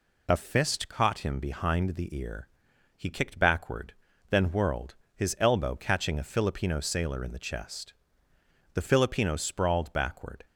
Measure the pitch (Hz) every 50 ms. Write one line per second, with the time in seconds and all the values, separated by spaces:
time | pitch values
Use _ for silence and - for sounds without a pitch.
0 | _ _ _ _ _ - 90 - - - - 123 151 - - - - - - -
1 | 113 104 - - - 78 69 67 71 71 69 - - 85 82 87 92 92 87 90
2 | 87 - - 69 64 57 53 53 - _ _ _ _ _ _ _ _ _ _ _
3 | - 87 80 - 135 - - - 90 87 82 82 - - 57 57 60 - - _
4 | _ _ _ _ _ _ - 98 92 85 85 104 104 85 67 58 58 - - _
5 | _ _ _ _ 107 90 - - 110 117 123 98 73 64 64 - - - 98 90
6 | - - 76 76 73 - - 117 107 98 - - - 92 80 73 73 - - 90
7 | 85 76 69 64 64 60 - 64 - - - 58 - - - - - - _ _
8 | _ _ _ _ _ _ _ _ _ _ _ _ _ _ _ - - - 135 131
9 | 127 123 - - 110 87 78 78 - - - - 92 87 87 85 80 - _ 76
10 | 67 65 - - - - - - - _ _